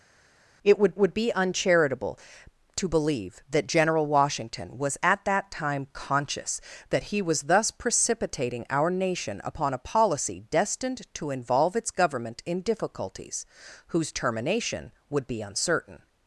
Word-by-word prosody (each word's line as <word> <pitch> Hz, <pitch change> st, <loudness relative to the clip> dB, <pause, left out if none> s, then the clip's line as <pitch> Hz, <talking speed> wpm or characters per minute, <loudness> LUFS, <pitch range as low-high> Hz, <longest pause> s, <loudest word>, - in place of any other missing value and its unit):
It 205 Hz, 0 st, +7 dB
would 200 Hz, -4 st, +4 dB
would 195 Hz, -4 st, +3 dB
be 225 Hz, +2 st, +1 dB
uncharitable 175 Hz, -, +2 dB, 0.6 s
to 190 Hz, -, 0 dB
believe, 150 Hz, -, -1 dB
that 150 Hz, -1 st, +1 dB
General 160 Hz, -1 st, +4 dB
Washington 140 Hz, -5 st, 0 dB
was 140 Hz, -1 st, -2 dB
at 195 Hz, +3 st, +4 dB
that 195 Hz, -1 st, +1 dB
time 145 Hz, -3 st, -4 dB
conscious 140 Hz, 0 st, -2 dB, 0.3 s
that -, -, -1 dB
he 205 Hz, -, 0 dB
was 160 Hz, -6 st, +1 dB
thus 195 Hz, +8 st, +5 dB
precipitating 200 Hz, -, +1 dB
our 140 Hz, +4 st, +3 dB
nation 185 Hz, 0 st, -2 dB
upon 140 Hz, -4 st, -2 dB
a 125 Hz, -, -5 dB
policy 130 Hz, -, +1 dB
destined 210 Hz, +5 st, -1 dB
to 150 Hz, -5 st, -6 dB
involve 130 Hz, +6 st, +2 dB
its 230 Hz, -1 st, -1 dB
government 125 Hz, -, -1 dB
in 175 Hz, +2 st, -3 dB
difficulties, 220 Hz, +2 st, -5 dB, 0.4 s
whose 165 Hz, -4 st, -1 dB
termination 155 Hz, -, -2 dB, 0.2 s
would 145 Hz, -3 st, -2 dB
be 120 Hz, -4 st, -6 dB
uncertain. 100 Hz, -1 st, -1 dB
160 Hz, 135 wpm, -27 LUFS, 140-195 Hz, 0.6 s, It